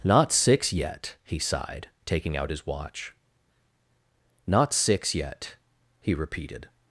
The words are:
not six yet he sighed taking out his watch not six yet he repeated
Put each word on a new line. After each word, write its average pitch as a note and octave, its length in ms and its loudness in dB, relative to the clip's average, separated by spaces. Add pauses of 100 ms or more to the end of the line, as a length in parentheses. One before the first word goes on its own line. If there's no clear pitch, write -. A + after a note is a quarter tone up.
not G#2+ 280 6
six - 420 4
yet D2 500 -6
he - 140 -6
sighed - 520 -6 (160)
taking E2 300 -2
out C#2+ 140 -2
his D#2 160 -8
watch - 480 -8 (1300)
not A#2 260 4
six - 400 2
yet - 440 -6 (420)
he F#2+ 160 0
repeated D2 540 -8 (200)